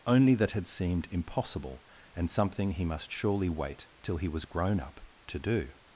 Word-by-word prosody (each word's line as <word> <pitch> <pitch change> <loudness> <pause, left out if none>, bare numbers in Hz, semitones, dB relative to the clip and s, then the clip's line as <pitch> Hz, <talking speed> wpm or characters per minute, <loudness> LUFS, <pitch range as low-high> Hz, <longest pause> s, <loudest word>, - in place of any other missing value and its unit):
Only 130 +2 +8
that 110 -4 +3
had 100 -4 -3
seemed 90 -3 +1
impossible, 80 -6 -3 0.3
and 85 -1 -1
something 100 0 +1
he 95 -2 -2
must 80 -2 -4
surely 100 -3 +1
wait 70 -4 -5
till 90 - -3
he 90 +2 -2
was 80 -1 -4
grown 95 +3 +1
up - - -12 0.3
to - - -5
do. - - 0
90 Hz, 180 wpm, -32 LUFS, 85-100 Hz, 0.3 s, Only